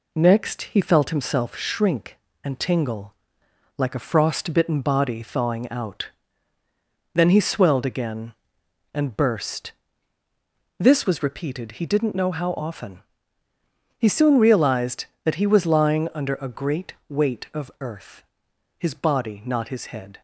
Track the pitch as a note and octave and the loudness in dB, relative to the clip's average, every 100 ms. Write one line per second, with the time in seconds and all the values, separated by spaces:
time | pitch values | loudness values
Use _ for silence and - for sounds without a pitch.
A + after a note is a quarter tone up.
0 | _ D#3 E3+ G#3+ - - - G#3 - E3 | _ 4 6 6 2 -12 -2 -2 4 2
1 | C#3+ D#3 - C3+ A#2+ - - - G#3 B2+ | 2 -4 -2 -2 -2 -8 -8 0 0 0
2 | - _ _ _ C#3+ C3 - F3 C3+ G#2+ | -8 _ _ _ -8 -6 0 0 0 -6
3 | G#2 _ _ _ _ _ _ - C3 B2 | -10 _ _ _ _ _ _ -4 -4 -4
4 | - E3 D#3 - - D#3 E3 D3 C3 C#3 | 0 2 2 0 -2 0 0 -2 0 0
5 | C3+ A2+ A2+ C#3+ A#2+ A#2 A#2+ B2 A2 - | -2 -4 -6 -2 -2 -4 -6 -6 -8 -8
6 | - _ _ _ _ _ _ _ _ _ | -16 _ _ _ _ _ _ _ _ _
7 | _ E3 E3+ G3 - - F3 C3+ B2 A#2+ | _ 2 4 4 2 2 2 2 -2 -4
8 | A#2 A2 A2+ - _ _ _ _ _ D3 | -6 -6 -10 -16 _ _ _ _ _ -6
9 | C#3+ A2 C#3 A2 - - - _ _ _ | -4 0 -2 -2 -8 -12 -14 _ _ _
10 | _ _ _ _ _ _ _ _ F#3+ C#4+ | _ _ _ _ _ _ _ _ 4 4
11 | - E3 C#3 - C#3 B2+ A2+ - D#3 G#3 | 2 -2 -4 -4 -8 -8 -10 -8 -2 0
12 | A3 F#3+ F#3 D#3+ F3+ - D#3 - G#2+ F#2 | 0 -2 -2 -2 -4 -4 -6 -8 -14 -14
13 | _ _ _ _ _ _ _ _ _ _ | _ _ _ _ _ _ _ _ _ _
14 | A3 - D#4 C#4 A3+ G3+ C#3+ B2 B2 - | 0 4 4 6 6 6 4 2 -2 -6
15 | - _ - D3+ G3+ G3+ E3 D#3 D3+ D#3 | -14 _ -4 -2 2 2 4 2 4 0
16 | D#3+ D#3 C#3 C3+ C3+ A2 C#3+ D#3 - - | -2 -4 -4 -4 -8 -6 -4 -4 -6 -18
17 | _ C#3+ D3 B2 - D3+ C3+ _ B2+ G2+ | _ 0 0 -2 -8 -10 -10 _ -10 -10
18 | - - _ _ _ _ _ _ E3+ C3 | -16 -20 _ _ _ _ _ _ -6 -2
19 | E3 C#3 A#2 G2+ A#2 B2 A2+ B2+ - A2+ | 0 0 -2 -8 -4 -4 -4 -8 -10 -12
20 | G2 G2 | -12 -18